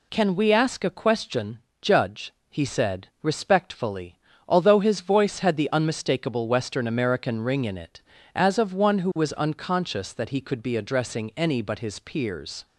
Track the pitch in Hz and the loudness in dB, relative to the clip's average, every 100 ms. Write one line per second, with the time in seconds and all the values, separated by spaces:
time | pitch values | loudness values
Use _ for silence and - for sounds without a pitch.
0 | _ - 202 180 214 214 254 - 180 - | _ 0 2 2 4 4 2 -2 -6 0
1 | 220 220 - 123 104 117 _ _ - 175 | 0 0 -2 -4 -4 -12 _ _ 4 4
2 | 98 104 - _ _ - 139 - 107 92 | 4 -6 -16 _ _ -4 -2 0 0 -2
3 | - _ 151 - - 190 - - 117 98 | -10 _ -4 -4 2 2 2 -8 -6 -6
4 | 87 _ _ _ - 175 170 208 214 208 | -12 _ _ _ 2 4 6 6 4 0
5 | - 202 208 - 190 151 147 156 160 156 | 2 2 2 0 0 2 0 2 0 -2
6 | - 131 131 117 113 123 - 139 117 117 | -2 -2 -2 -4 0 0 0 -4 -2 0
7 | 123 127 - 113 117 139 117 92 82 - | 0 0 -2 -4 -2 -2 -4 -6 -14 -20
8 | _ - - - 190 196 208 185 208 208 | _ -20 -10 0 2 2 -2 2 2 2
9 | 180 160 151 - 151 - - 180 175 101 | 0 0 -2 0 -4 -4 -2 -2 -2 -6
10 | 95 - 110 135 - 127 127 117 104 131 | -8 -8 -6 -6 -4 -6 -2 -4 -2 -2
11 | 120 120 110 - 165 127 107 107 113 - | -2 -6 -6 -2 0 0 -2 -6 -6 -10
12 | - 165 113 82 69 - - | -8 -4 -4 -6 -10 -14 -16